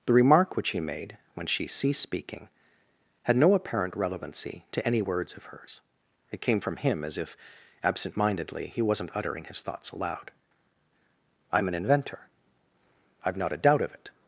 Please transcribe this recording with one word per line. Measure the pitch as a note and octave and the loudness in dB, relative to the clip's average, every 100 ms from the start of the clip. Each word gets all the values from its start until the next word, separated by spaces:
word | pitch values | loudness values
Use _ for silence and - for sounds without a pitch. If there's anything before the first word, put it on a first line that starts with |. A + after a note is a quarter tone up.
The | - | 6
remark | B2 B2+ D#3 F#3 - | 6 8 8 6 -2
which | - | -2
he | F2+ | -4
made, | D#2 D2 G2+ G#2+ _ | -4 -6 -10 -14 _
when | - E2 | -10 -4
she | - D#2 | -4 -2
ceased | - C#3 C#3+ | 0 0 0
speaking, | - F2+ - E2 E2+ _ _ _ _ _ _ _ | -2 -6 -6 -14 -16 _ _ _ _ _ _ _
had | - A#2+ | 0 6
no | D#3+ | 6
apparent | G3+ - A2 F#2 | 4 0 -2 -2
relevancy | F#2+ F#2+ F#2 D2 - - F2 _ | -2 -2 -2 -6 -8 -8 -10 _
to | - | -2
any | A#2+ A#2+ | 0 0
words | G2+ F2+ F2 | 0 -2 -4
of | - - | -10 -16
hers. | - - - _ _ _ _ _ | -18 -16 -18 _ _ _ _ _
It | G2+ | -4
came | - G#2+ | 0 0
from | G2 E2+ | -2 -2
him | C#3 F2+ | 0 0
as | D2+ F2 | -4 -4
if, | D#2+ - - - - _ | -6 -10 -20 -20 -20 _
absent | F#2+ F#2+ F#2 - | -2 0 -4 0
mindedly, | G#2 F#2 D#2 D#2+ D#2 | 0 0 -4 -6 -6
he | - | -2
wasn't | A2 G#2+ E2+ | 0 0 -2
uttering | G#2 E2+ D2+ | -4 -6 -8
his | E2+ - | -8 -8
thoughts | - - - | -8 -10 -12
aloud. | F2+ F2+ D#2+ - _ _ _ _ _ _ _ _ _ _ _ _ | -6 -6 -6 -12 _ _ _ _ _ _ _ _ _ _ _ _
"I'm | F#2 F#2+ | 0 0
an | |
inventor."" | F2 G2+ C#3+ C3+ - - _ _ _ _ _ _ _ _ _ | -2 2 2 0 -14 -18 _ _ _ _ _ _ _ _ _
I've | F#2 F#2 | -4 -2
not | F2 | -4
a | D#2 | 2
doubt | C#3+ D3 | 4 4
of | F#2+ | 0
it." | - - _ | -8 -20 _